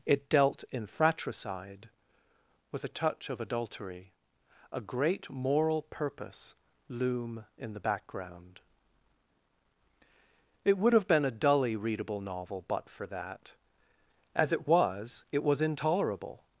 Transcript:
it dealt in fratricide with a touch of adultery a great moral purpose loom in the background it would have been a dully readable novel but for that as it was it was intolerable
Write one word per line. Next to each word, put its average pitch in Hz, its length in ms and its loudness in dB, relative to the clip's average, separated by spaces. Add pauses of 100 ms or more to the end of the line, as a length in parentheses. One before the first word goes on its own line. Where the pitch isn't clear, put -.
it 143 240 2
dealt 139 420 4
in 113 160 -6
fratricide 101 1000 -2 (800)
with 139 120 -6
a 127 60 -6
touch - 400 -2
of 117 100 -6
adultery 101 680 -6 (640)
a 131 100 -4
great 139 480 -2
moral 151 540 0
purpose - 720 -8 (340)
loom 120 560 -2 (120)
in 110 160 -8
the 104 60 -8
background 92 800 -6 (2000)
it 202 140 6
would 220 160 4
have 214 140 4
been 151 180 6
a 135 60 2
dully 131 440 4
readable 104 460 -2
novel 92 460 -6
but 98 220 -2
for - 180 -10
that 92 460 -10 (840)
as 160 160 4
it 120 160 0
was 117 640 2
it 143 120 0
was 143 180 4
intolerable 156 840 -2 (180)